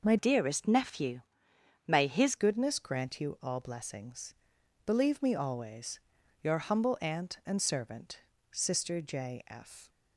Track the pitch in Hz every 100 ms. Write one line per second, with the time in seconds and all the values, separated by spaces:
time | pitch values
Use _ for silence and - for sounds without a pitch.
0 | 208 220 240 269 139 151 - 247 254 -
1 | 135 123 _ _ _ _ _ _ - 151
2 | 139 151 269 - 208 208 277 - - 131
3 | 131 - 147 - 135 127 123 120 - 104
4 | 113 123 - _ _ _ _ _ - 226
5 | 285 285 262 185 139 123 110 110 117 -
6 | _ _ _ _ 151 160 - 214 240 -
7 | 160 160 180 - - 196 - 139 113 113
8 | - - _ _ _ - - 175 - 175
9 | 151 139 127 123 - 113 - - - _
10 | _